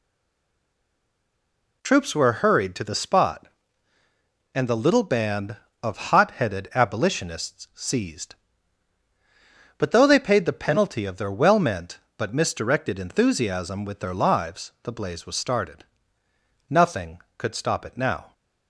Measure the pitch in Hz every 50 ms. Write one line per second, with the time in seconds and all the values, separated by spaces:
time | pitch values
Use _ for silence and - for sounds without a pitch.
0 | _ _ _ _ _ _ _ _ _ _ _ _ _ _ _ _ _ _ _ _
1 | _ _ _ _ _ _ _ _ _ _ _ _ _ _ _ _ _ - 262 285
2 | 269 - - 151 135 120 110 - - 214 196 135 98 92 90 - - - 101 -
3 | - _ - 190 151 85 76 - - _ _ _ _ _ _ _ _ _ _ _
4 | _ _ _ _ _ _ _ _ _ _ _ 135 131 117 120 113 110 160 214 247
5 | 220 - 127 117 110 107 101 104 101 101 104 - _ _ _ _ - 113 98 -
6 | - - - 180 208 202 - - 127 107 95 98 98 - - 127 120 101 - 107
7 | 147 190 - - 95 85 82 82 - - _ _ - _ _ - - - - 123
8 | 101 85 78 78 - _ - _ _ _ _ _ _ _ _ _ _ _ _ _
9 | _ _ _ _ _ _ _ _ _ _ _ _ - _ _ _ 151 151 - 226
10 | 277 285 294 269 269 - 202 208 175 151 131 - - - 143 214 208 - - 113
11 | 101 98 92 - 107 101 98 101 139 185 214 214 175 120 101 87 85 87 - -
12 | _ _ _ - 110 92 110 143 160 - - - 113 110 139 156 - - 98 95
13 | 92 87 - - 233 262 247 185 123 101 92 92 90 87 98 98 104 101 101 _
14 | - 92 90 95 135 175 180 110 85 82 90 - - - _ _ _ 123 113 -
15 | 104 90 85 85 - - - - - - 127 117 95 - - _ - _ _ _
16 | _ _ _ _ _ _ _ _ _ _ _ _ _ _ 139 165 175 170 - 101
17 | 87 80 80 90 _ _ _ - - 113 - - - 123 104 90 - 87 _ 120
18 | 131 127 90 - - - _ _ _ _ _ _ _